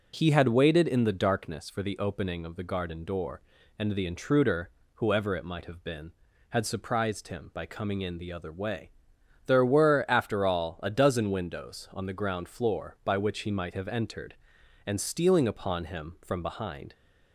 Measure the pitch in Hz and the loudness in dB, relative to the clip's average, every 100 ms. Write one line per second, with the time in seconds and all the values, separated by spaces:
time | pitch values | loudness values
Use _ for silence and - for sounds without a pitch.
0 | _ - 160 151 131 120 147 165 160 123 | _ 2 4 6 6 6 6 6 4 2
1 | 110 95 101 95 - 76 - - 98 95 | 2 2 2 0 -4 -10 -8 -6 -6 -2
2 | 101 98 95 85 82 85 87 92 87 82 | -4 -2 -4 -4 -8 -10 -6 -4 -4 -8
3 | 85 98 78 - _ _ _ - 104 101 | -4 -4 -4 -8 _ _ _ -4 -2 0
4 | 90 87 - 147 127 85 85 _ _ _ | -2 -4 2 4 4 2 -4 _ _ _
5 | 110 104 104 87 82 85 85 85 - 78 | 0 2 0 -4 -4 -10 -12 -12 -10 -10
6 | 80 _ _ _ _ 120 110 110 - 117 | -12 _ _ _ _ -4 -2 -8 -4 -2
7 | 110 104 - 87 82 - 82 - 104 98 | -2 -4 -10 -14 -10 -10 -10 -6 -4 -2
8 | 92 85 87 87 82 82 107 98 - _ | -4 -6 -8 -10 -10 -6 -6 -6 -10 _
9 | _ _ _ _ - 131 123 147 156 143 | _ _ _ _ 4 4 6 6 6 4
10 | - 120 - 104 95 87 82 - 101 104 | 4 2 2 0 2 0 -2 -4 -4 4
11 | 143 120 104 95 87 76 64 - - 98 | 4 4 0 0 -2 -8 -12 -16 -14 -8
12 | 95 95 101 90 87 - 120 87 - - | -8 -4 -4 -4 -8 -2 0 0 -6 -6
13 | - 98 104 - 107 98 87 95 92 117 | 0 2 0 -2 -4 -4 -4 -6 -4 -4
14 | 110 - 60 - _ _ - _ - 104 | -4 -6 -12 -18 _ _ -20 _ -4 -4
15 | - - 175 185 117 - 98 87 85 87 | -2 2 4 6 4 0 -4 -4 -4 -8
16 | 78 90 - 90 87 - 107 71 - - | -10 -14 -6 -4 -4 -6 -8 -8 -14 -20
17 | _ _ _ | _ _ _